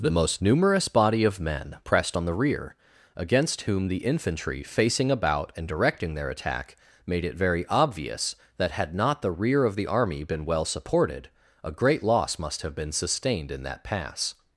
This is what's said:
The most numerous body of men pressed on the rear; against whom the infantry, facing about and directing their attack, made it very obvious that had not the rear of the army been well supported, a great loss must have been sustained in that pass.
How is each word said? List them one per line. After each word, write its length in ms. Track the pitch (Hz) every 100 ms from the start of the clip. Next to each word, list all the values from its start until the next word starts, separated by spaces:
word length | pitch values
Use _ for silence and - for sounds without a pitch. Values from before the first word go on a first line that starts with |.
The 180 | 95 82
most 240 | 80 -
numerous 460 | 95 143 196 196 -
body 380 | 120 107 113
of 160 | 110 95
men 380 | 78 71 71 -
pressed 340 | - 92 - 90
on 100 | 85
the 100 | 87
rear; 400 | 139 95 - - _ _ _ -
against 460 | 87 123 160 -
whom 260 | - 98 95
the 180 | 90 113
infantry, 560 | 160 - 80 - 67
facing 480 | 69 - 113 - 131
about 420 | 131 85 73 80 -
and 120 | 82
directing 460 | 78 127 - 85
their 160 | 76 69
attack, 460 | 65 - 62 - - _ _ -
made 180 | 87 85
it 80 |
very 320 | 73 92 85 -
obvious 720 | 120 156 90 62 57 - - _ -
that 120 | 90
had 240 | - 82
not 300 | 87 123 147
the 80 | 98
rear 320 | 85 113 139
of 120 | 120 101
the 120 | 95
army 360 | 107 110 73
been 220 | 76 80 76
well 200 | 80 78
supported, 640 | - - 170 117 67 - _ _ _
a 80 | -
great 320 | 78 127 147
loss 340 | 101 113 76 -
must 240 | 78 -
have 140 | 78 76
been 160 | 76
sustained 580 | - 73 - 131 101 71
in 140 | 67
that 200 | 67 65
pass. 520 | - 101 73 - - - _